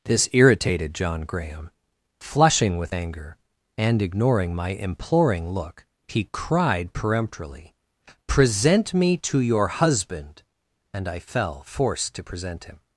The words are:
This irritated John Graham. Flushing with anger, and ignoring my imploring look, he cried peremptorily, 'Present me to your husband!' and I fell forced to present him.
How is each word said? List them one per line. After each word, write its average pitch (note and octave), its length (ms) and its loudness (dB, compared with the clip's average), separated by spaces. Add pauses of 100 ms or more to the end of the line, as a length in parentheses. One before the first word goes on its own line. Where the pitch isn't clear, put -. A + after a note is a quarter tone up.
This A#2 280 0
irritated F#2 600 4
John E2 260 -4
Graham. D#2+ 480 -10 (500)
Flushing C#3 580 4
with E2+ 180 -4
anger, E2 440 -8 (400)
and A2 240 2
ignoring G2 520 0
my F2 180 -4
imploring F#2+ 760 0
look, F2 360 -8 (220)
he A2 260 -2
cried A#2+ 600 -2
peremptorily, G2+ 840 -4 (520)
'Present C3+ 680 4
me F3+ 240 4
to - 220 -2
your A2 300 2
husband!' F#2 760 0 (500)
and F#2+ 140 -6
I F2 120 -6
fell F2 440 -4
forced - 520 -4
to - 80 -10
present F2 440 -10
him. - 140 -20 (160)